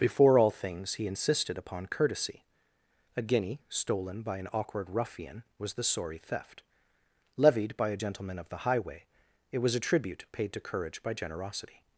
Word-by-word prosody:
Before 130 +1 +9
all 110 -2 +8
things 95 -2 -5
he 110 - -4
insisted 100 +10 +1
upon 90 0 -9
courtesy; - - 0 0.7
a 120 - -1
guinea 115 +2 0
stolen 95 +3 -2
by 110 -4 -4
an 95 - -8
awkward 105 -3 -3
ruffian 115 +1 -5 0.2
was 105 -1 -5
the 120 - -4
sorry 80 -8 +1
theft; 80 - -8 0.7
levied 120 -7 +6
by 105 - +1
a 105 - -3
gentleman 100 -2 -6
of 85 - -11
the - - -9
highway, 125 -5 -1 0.4
it - - -2
was 125 -1 +3
a 125 - 0
tribute - - 0
paid - - -4
to - - -6
courage - - -6
by - - -2
generosity. 95 +5 -7
105 Hz, 170 wpm, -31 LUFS, 95-120 Hz, 0.7 s, Before